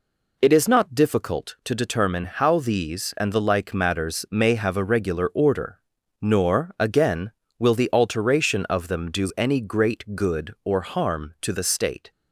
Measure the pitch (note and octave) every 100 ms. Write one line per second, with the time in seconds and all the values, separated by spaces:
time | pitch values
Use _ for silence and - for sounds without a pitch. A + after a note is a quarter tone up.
0 | _ _ _ _ C3+ D3+ A3 B3 G#3 A#2+
1 | D3 A#2 - D#2 - - - A#2 A#2+ A#2
2 | G2 F2+ F2+ - C#3+ E3+ B2 G2+ D#2+ F2+
3 | - - G#2 G#2+ G#2+ G2+ - G2 F2+ E2
4 | D#2+ - - G#2+ A2+ A#2 G2+ F2+ F#2+ A#2
5 | F#2+ F2 F2+ - D3 B2 C2+ - _ _
6 | _ _ G#2 G#2 F2 G2+ F3 - A2 C#3
7 | D3+ E2 G#2 _ _ _ A#2 A#2 B2 A#2
8 | A#2 A2+ A2 D3 - G2+ F#2 F#2 E2+ F2
9 | E2+ G2 F#2+ - B2 C#3 G2+ G#2+ A2 A2+
10 | - G2 G2 D#2 D#2 - G2 G2 F2+ F#3
11 | C#3 D#2+ D2+ _ - F#2 F2+ - F#2+ -
12 | - _ _